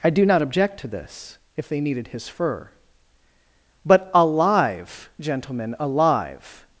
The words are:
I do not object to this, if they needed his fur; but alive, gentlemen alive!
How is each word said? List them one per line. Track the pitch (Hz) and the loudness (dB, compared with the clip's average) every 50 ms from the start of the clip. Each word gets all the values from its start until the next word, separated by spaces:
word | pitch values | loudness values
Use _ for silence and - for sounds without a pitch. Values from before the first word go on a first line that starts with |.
| - | 2
I | 170 | 2
do | 151 185 202 | 4 4 4
not | 196 190 165 | 4 4 2
object | 151 135 131 180 196 202 196 - | 2 0 0 0 0 0 -2 -10
to | - | -12
this, | 117 107 90 73 - - - - - - _ _ _ _ | -10 -10 -10 -10 -12 -18 -18 -18 -20 -20 _ _ _ _
if | - 147 - | -12 -8 -6
they | 156 147 | -4 -4
needed | 147 147 135 123 113 - | -2 -2 -4 -4 -6 -8
his | - 117 - | -12 -12 -12
fur; | - - - 175 156 117 80 - - _ _ _ _ _ _ _ _ _ _ _ _ _ _ _ _ _ _ _ _ _ _ _ | -14 -6 -4 -2 -2 -2 -6 -10 -18 _ _ _ _ _ _ _ _ _ _ _ _ _ _ _ _ _ _ _ _ _ _ _
but | 156 190 185 190 - - | 4 4 4 4 4 4
alive, | 175 170 160 156 156 165 190 214 196 147 113 95 82 87 - - - - - _ - | 4 4 4 2 2 2 4 4 4 2 0 -2 -6 -12 -16 -18 -20 -20 -20 _ -10
gentlemen | 147 156 143 131 - - 131 120 110 113 117 - | -6 -4 -4 -4 -6 -8 -8 -6 -6 -6 -6 -6
alive! | 147 139 135 147 160 165 139 113 85 69 67 - - - - - - _ _ _ | -6 -4 0 2 2 2 2 0 -2 -6 -12 -16 -18 -20 -20 -20 -20 _ _ _